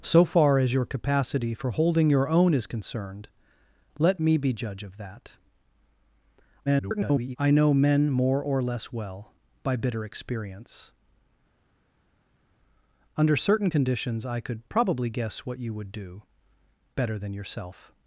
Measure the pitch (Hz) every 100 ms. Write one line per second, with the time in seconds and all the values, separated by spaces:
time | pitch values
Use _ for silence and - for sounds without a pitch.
0 | - 165 175 175 147 135 127 131 123 120
1 | 139 143 131 135 117 113 127 113 170 165
2 | 156 143 135 165 180 143 - 113 - 113
3 | 98 98 104 _ _ _ _ _ _ -
4 | 165 185 160 160 135 113 113 98 101 98
5 | 98 104 - _ _ _ _ _ _ _
6 | _ _ _ _ _ _ 139 143 135 208
7 | - 139 123 123 143 147 151 139 143 143
8 | 147 127 131 135 147 135 123 120 - 117
9 | 101 95 104 _ _ _ 135 127 123 113
10 | 107 - - 117 104 95 117 - - _
11 | _ _ _ _ _ _ _ _ _ _
12 | _ _ _ _ _ _ _ _ _ _
13 | _ - 151 147 - 214 202 151 127 123
14 | 131 113 120 120 - 113 _ 220 214 127
15 | 123 113 110 - - 123 117 107 101 104
16 | 92 92 _ _ _ _ _ _ _ -
17 | 117 107 101 98 98 - 90 - - _